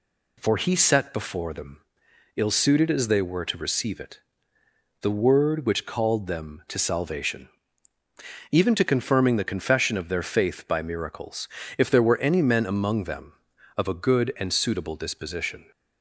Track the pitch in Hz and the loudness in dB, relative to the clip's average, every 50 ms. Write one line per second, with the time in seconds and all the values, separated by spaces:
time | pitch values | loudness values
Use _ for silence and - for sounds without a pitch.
0 | _ _ _ _ _ _ _ _ - 110 110 95 - 180 185 175 - - 147 139 | _ _ _ _ _ _ _ _ 0 0 0 2 2 0 2 2 4 4 4 2
1 | - - - - - - - 92 85 82 78 78 71 69 69 - _ _ _ _ | 2 0 -8 -8 -8 -4 -6 -6 -6 -6 -8 -8 -12 -14 -18 -20 _ _ _ _
2 | _ _ _ _ _ _ _ - 107 107 - - - 147 143 147 160 160 156 139 | _ _ _ _ _ _ _ -2 0 0 0 2 4 4 4 4 4 2 2 0
3 | 123 104 107 101 95 87 90 90 85 - - 82 - - - - - 113 90 - | 2 2 2 2 2 0 -4 -6 -6 -6 -6 -6 -6 -4 -4 -4 -4 -6 -6 -8
4 | 67 _ - - _ _ _ _ _ _ _ _ _ _ _ _ _ _ _ _ | -12 _ -18 -20 _ _ _ _ _ _ _ _ _ _ _ _ _ _ _ _
5 | - 104 104 104 113 127 135 139 147 151 156 156 131 117 101 - - - - 120 | -2 -2 0 2 4 4 6 6 4 2 0 0 0 0 -2 -2 -4 -6 -4 0
6 | 110 113 113 110 98 90 87 82 78 76 76 78 _ - - - - - 90 85 | 0 2 0 0 -2 -4 -6 -6 -6 -10 -14 -16 _ -10 -6 -4 -2 -2 -2 -2
7 | 87 78 78 71 71 - - 67 65 - _ _ _ _ _ _ _ _ _ _ | -2 -4 -6 -6 -6 -6 -8 -8 -16 -20 _ _ _ _ _ _ _ _ _ _
8 | _ _ _ - - - - - - - - 160 185 240 226 - 185 - 143 123 | _ _ _ -20 -20 -18 -18 -18 -6 2 4 4 6 4 4 2 2 2 2 0
9 | - - 135 131 131 127 120 107 95 - 101 92 - - 131 127 - - 117 95 | 2 4 4 4 6 4 2 2 0 -2 -4 -6 0 2 2 2 2 0 -2 -4
10 | 85 82 92 90 82 - - 117 98 90 82 - - - 85 80 80 82 85 85 | -2 -2 -2 -2 -2 0 0 2 2 2 -2 -6 -6 -4 -4 -2 -2 -4 -6 -6
11 | 82 76 - - 76 - - - - - - - - - - - 131 - - 123 | -6 -8 -8 -12 -14 -14 -12 -14 -14 -12 -14 -16 -14 -12 0 0 2 4 6 6
12 | 117 113 117 - - 143 175 185 156 123 117 113 113 92 98 101 101 104 110 110 | 6 6 4 2 2 2 2 2 4 4 2 2 0 0 -2 -2 0 0 0 -2
13 | 92 82 73 71 73 73 _ _ _ _ _ _ - - _ - 95 95 92 87 | -2 -4 -8 -8 -10 -18 _ _ _ _ _ _ -20 -8 _ -4 -2 -2 -4 -2
14 | - 131 131 123 117 110 - - 98 92 - - - 123 107 92 78 82 80 78 | 2 2 2 2 2 -2 -2 -6 -4 -2 -2 -2 0 0 -2 -2 -4 -6 -8 -6
15 | 82 80 - _ 80 80 87 85 80 - - 76 76 _ _ _ _ _ _ _ | -8 -8 -8 _ -10 -8 -6 -6 -6 -6 -8 -12 -20 _ _ _ _ _ _ _